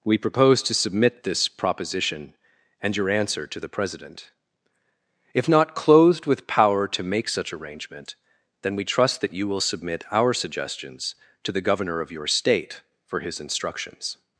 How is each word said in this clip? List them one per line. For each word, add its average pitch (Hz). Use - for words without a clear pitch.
We 110
propose 131
to -
submit 107
this -
proposition 85
and 101
your 98
answer 101
to -
the 80
President. 82
If 127
not 156
clothed 160
with 139
power 101
to -
make 101
such -
arrangement, 76
then 101
we 98
trust -
that 101
you 98
will 98
submit 85
our 117
suggestions 69
to -
the 95
Governor 92
of 80
your 76
State -
for 87
his 82
instructions. -